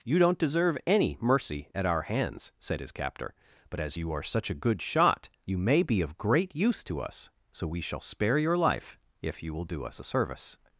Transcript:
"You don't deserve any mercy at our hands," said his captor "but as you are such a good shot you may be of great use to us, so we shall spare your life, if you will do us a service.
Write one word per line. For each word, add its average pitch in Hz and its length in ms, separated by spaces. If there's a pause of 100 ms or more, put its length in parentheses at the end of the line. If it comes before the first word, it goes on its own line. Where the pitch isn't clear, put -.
"You 143 160
don't 175 200
deserve 160 380 (100)
any 160 340
mercy 113 540
at 95 100
our 85 180
hands," 107 560
said 78 220
his 67 120
captor 67 420 (360)
"but 78 100
as 78 180
you 82 160
are 73 100
such - 280
a 90 40
good 101 280
shot - 480 (160)
you 95 120
may 120 240
be 120 200
of 78 160
great 147 360
use 208 300
to 73 160
us, - 300 (220)
so - 140
we 82 140
shall 82 200
spare 113 380
your 160 200
life, 127 400 (240)
if 80 200
you 80 120
will 82 100
do 80 200
us 55 160
a - 40
service. - 540 (220)